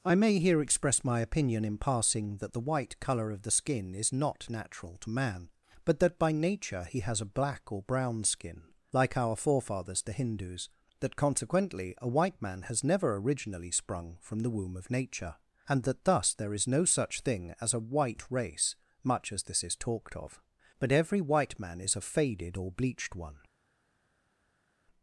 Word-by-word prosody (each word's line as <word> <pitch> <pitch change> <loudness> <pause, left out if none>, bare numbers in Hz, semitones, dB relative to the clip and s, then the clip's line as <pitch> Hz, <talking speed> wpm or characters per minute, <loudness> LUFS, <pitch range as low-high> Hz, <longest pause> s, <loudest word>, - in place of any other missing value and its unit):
I 175 -2 +5
may 205 0 +6
here 170 -3 +5
express 140 -2 +4
my 120 -3 +1
opinion 115 -2 +1
in 105 -1 -3
passing 110 -5 +2
that - - -9
the 120 - -4
white 150 0 -2
colour 115 -5 -1
of 100 -2 -9
the 110 - -7
skin 110 - +2
is 110 +5 +1
not 140 -1 -2
natural 105 -5 -10
to - - -11
man, 110 -8 -2 0.4
but 165 -1 +3
that 175 -1 +4
by 160 -2 +4
nature 155 - -1
he 125 +9 -5
has 120 -3 -1
a 105 -3 -7
black 135 -4 -2
or 100 - -5
brown 125 0 -1
skin, 85 -3 -1 0.2
like 130 0 +3
our 115 -3 +1
forefathers 100 - 0
the - - -8
Hindus; 95 -9 -5 0.3
that - - -4
consequently 145 - +1
a 125 - -5
white 170 +8 +2
man 95 -2 -7
has 110 +5 -1
never 165 - +3
originally 100 -7 -3
sprung 85 0 -2
from 110 0 -6
the 120 +1 0
womb 95 -4 -5
of 90 +6 -14
nature, 125 0 -4 0.3
and 135 -3 +2
that 130 -2 -2
thus 185 -1 +5
there 105 -1 -5
is 105 +1 +2
no 140 +8 +3
such - - +4
thing 90 -11 -3
as 115 0 +3
a 115 -2 -4
white 135 -4 -1
race, 125 -3 +1 0.3
much - - 0
as - - -2
this - - +1
is 85 +1 -1
talked 115 -5 -6
of, - - -13 0.4
but 135 0 +1
every 165 +6 +4
white 150 -4 +2
man 90 0 -10
is 95 +2 +3
a - - -7
faded 105 - -1
or 95 -1 -6
bleached 125 +2 -3
one. 80 -5 -12
115 Hz, 185 wpm, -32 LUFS, 100-140 Hz, 0.4 s, may